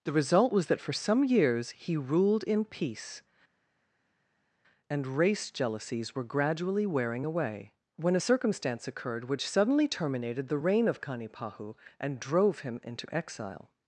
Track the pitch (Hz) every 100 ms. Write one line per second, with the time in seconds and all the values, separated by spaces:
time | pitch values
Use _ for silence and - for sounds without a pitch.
0 | - 147 139 175 247 208 160 156 - 143
1 | - 233 277 247 143 117 120 - - 156
2 | 131 160 196 214 - 214 214 - 143 107
3 | - - _ _ _ _ _ _ _ _
4 | _ _ _ _ _ _ _ _ _ 147
5 | 131 135 180 208 - - 123 107 - 117
6 | 113 135 117 139 143 160 180 202 208 147
7 | 120 117 151 165 127 104 107 _ _ -
8 | 170 185 - 254 226 - 135 117 - -
9 | 131 117 123 135 - 196 208 294 294 -
10 | 151 131 120 120 131 147 165 214 226 -
11 | - 123 110 - 113 - 107 - - _
12 | 143 131 117 170 208 156 131 117 117 120
13 | - 160 - - 101 95 - _